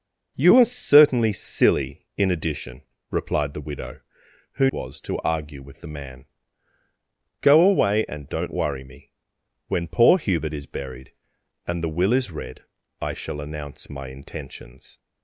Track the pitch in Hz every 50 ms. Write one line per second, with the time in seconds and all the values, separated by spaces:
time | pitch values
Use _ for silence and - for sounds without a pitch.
0 | _ _ _ _ _ _ _ - 135 180 214 254 240 - - - - - 143 147
1 | 156 - - 120 113 110 104 - - - - - 127 107 87 76 67 69 71 _
2 | _ _ _ - 101 95 90 80 82 82 73 - - 64 64 65 _ _ _ _
3 | _ _ - 82 - - 85 76 73 73 71 78 69 73 73 67 67 65 64 65
4 | _ _ _ _ _ _ _ _ _ _ _ - 135 135 151 - 65 65 73 -
5 | - - 92 - - 82 82 80 76 71 71 69 67 69 69 _ - 80 76 76
6 | 69 67 65 64 65 _ _ _ _ _ _ _ _ _ _ _ _ _ _ _
7 | _ _ _ _ _ _ _ _ - 139 143 160 175 196 196 151 117 101 104 110
8 | 107 - - 73 71 - 80 80 87 - - 85 82 76 69 65 67 67 67 69
9 | - _ _ _ _ _ _ _ _ _ _ _ _ _ 98 87 85 - - -
10 | 117 131 180 170 - 110 87 80 73 78 76 73 69 - - 71 67 65 64 64
11 | 65 - _ _ _ _ _ _ _ _ _ _ _ - 87 85 82 80 78 82
12 | 90 101 120 135 123 92 82 73 65 64 65 - _ _ _ _ _ _ _ _
13 | 78 76 73 - - - 76 73 73 73 76 76 73 73 71 - - - 71 69
14 | 69 65 65 69 71 - - 80 69 65 - - 57 58 60 60 - - - _
15 | _ _ _ _